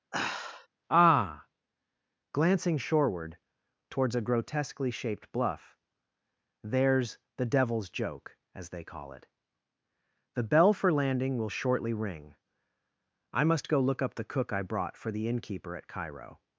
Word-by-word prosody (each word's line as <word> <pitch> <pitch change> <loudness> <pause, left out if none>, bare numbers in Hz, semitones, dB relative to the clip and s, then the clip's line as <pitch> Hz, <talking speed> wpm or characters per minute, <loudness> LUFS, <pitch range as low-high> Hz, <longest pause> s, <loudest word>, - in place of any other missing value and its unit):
Ah," 145 - +6 0.9
glancing 170 +2 +3
shoreward, 110 - 0 0.5
towards 130 -2 0
a 120 - +1
grotesquely 125 +3 -2
shaped 115 -3 -6
bluff, - - -3 0.9
"there's 130 +1 +2 0.2
the 125 - -1
Devil's 115 -6 +1
Joke, - - -7 0.2
as 90 -2 -12
they 85 -2 -10
call 70 -4 -12
it: 65 - -17 1.1
the 120 - -1
bell 165 - +6
for 185 -2 +3
landing 135 -3 +1
will 110 -1 -2
shortly 125 -2 -1
ring. 80 -9 -7 1.0
I 150 - +3
must 165 -2 +2
go 145 -3 +3
look 135 +1 0
up 130 - -1
the 110 -1 -8
cook 130 -5 -2
I 100 - 0
brought 95 - -4
for 110 - -6
the 110 +1 -4
innkeeper 115 -5 -5
at - - -12
Cairo." - - -10
125 Hz, 135 wpm, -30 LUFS, 105-140 Hz, 1.1 s, Ah